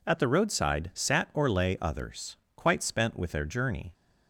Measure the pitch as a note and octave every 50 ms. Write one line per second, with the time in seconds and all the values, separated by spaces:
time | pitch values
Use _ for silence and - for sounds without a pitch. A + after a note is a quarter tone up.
0 | _ G#3+ - - D3 A#2+ C3 F3+ A#3 G3+ - - E2+ D2 C#2+ D2+ D#2+ F2+ - -
1 | - - C3+ E3 - - - D3+ D3 C3 G2+ F2+ F2+ F#2 F#2+ - - D#2+ D2+ -
2 | B1 A1 - - - - - _ _ _ _ - - E3 F3+ - - - - A2+
3 | A2+ A2+ A2 - F#2 E2+ - D2+ D2 D2+ - B2 B2+ C3+ G2 - - F2 - _
4 | _ _ _ _ _